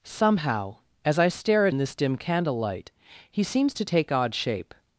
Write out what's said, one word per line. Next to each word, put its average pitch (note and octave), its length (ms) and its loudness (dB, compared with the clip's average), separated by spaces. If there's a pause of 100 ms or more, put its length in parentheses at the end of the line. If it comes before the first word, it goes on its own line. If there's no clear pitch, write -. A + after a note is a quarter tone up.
Somehow, D3 720 0 (280)
as D3+ 140 2
I E3+ 80 6
stare G#3+ 400 2
at E3 80 2
in D3 80 0
this C#3 180 -2
dim C3+ 220 0
candlelight, B2 720 -4 (400)
he G#3 120 -2
seems C4+ 320 0
to G#3 100 -4
take E3 300 0
odd B2 200 0
shape. G#2 400 -6 (260)